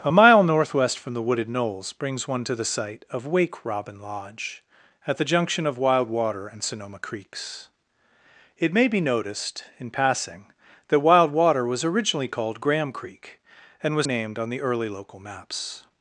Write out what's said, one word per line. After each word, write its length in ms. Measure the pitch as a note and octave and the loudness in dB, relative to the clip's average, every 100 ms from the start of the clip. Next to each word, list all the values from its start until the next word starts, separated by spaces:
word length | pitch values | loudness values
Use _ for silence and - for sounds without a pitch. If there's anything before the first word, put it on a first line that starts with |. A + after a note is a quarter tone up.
A 80 | C#3+ | 4
mile 320 | F3 A3+ A3 | 8 10 10
northwest 560 | F3 D#3 D3 C#3+ B2+ - | 6 4 2 2 0 0
from 140 | - | -6
the 80 | A#2+ | -4
wooded 300 | A2+ A#2+ A2+ | 0 0 0
knolls 420 | B2 A#2 F#2+ F#2+ | -2 -2 -4 -12
brings 340 | - C#3 C3 - | -8 -6 -6 -4
one 160 | B2+ | -4
to 100 | A#2+ | -4
the 100 | A#2 | -4
site 400 | A2 - G#2 A2 - | -4 -4 -6 -10 -10
of 160 | B2+ C3 | -10 0
Wake 400 | F3+ E3+ - A#2+ | 0 0 -4 -6
Robin 340 | G#2 G2+ G2+ | -6 -8 -14
Lodge 600 | G#2 G#2 G2 A2+ - - _ _ _ _ - | -10 -10 -10 -12 -12 -12 _ _ _ _ -6
at 120 | C3+ | -2
the 80 | C#3 | 0
junction 400 | E3+ E3+ - D3+ | 0 0 -2 -4
of 100 | B2 | 0
Wild 320 | C3 C3 A#2 | 2 2 2
Water 380 | A2+ A2+ G2+ G2+ | 0 -2 -4 -10
and 180 | A2 | -10
Sonoma 340 | - A2 G2+ G2 | -8 -8 -12 -12
Creeks. 720 | - G#2+ F#2 - - - - _ _ _ _ _ _ - _ _ | -10 -10 -12 -14 -12 -14 -20 _ _ _ _ _ _ -20 _ _
It 140 | E3 | 0
may 160 | F#3+ B3+ | 4 4
be 140 | G#3 | 2
noticed, 600 | D3+ A#2 G2 G#2 - - - _ | 2 0 -2 -8 -10 -12 -18 _
in 120 | B2 | -8
passing, 560 | - C3+ B2+ - E2+ G2+ _ _ - _ | 0 2 2 -4 -12 -20 _ _ -20 _
that 120 | D3+ | 4
Wild 320 | D3+ F3 E3 | 6 6 6
Water 340 | D3 E3 C#3 A#2+ | 4 4 4 0
was 180 | B2 | -2
originally 440 | E3 G3+ G#3 D#3 C3 | 0 0 -2 -4 -4
called 340 | - A2 A2 | -4 -4 -2
Graham 300 | C#3+ D3+ D3 | 0 0 -2
Creek 480 | - F#2 F#2+ - - _ - - _ | -6 -14 -16 -20 -20 _ -20 -20 _
and 120 | D#3 | -2
was 140 | D3+ | 0
named 360 | C#3+ B2 A2 G#2+ | 0 -2 -4 -6
on 120 | A#2 | -6
the 100 | B2+ | -4
early 300 | C3+ A#2+ A2+ | -2 -2 -4
local 300 | G2 G2+ G2 | -6 -14 -16
maps. 640 | G2+ F#2+ - - - - _ _ | -16 -16 -12 -10 -10 -14 _ _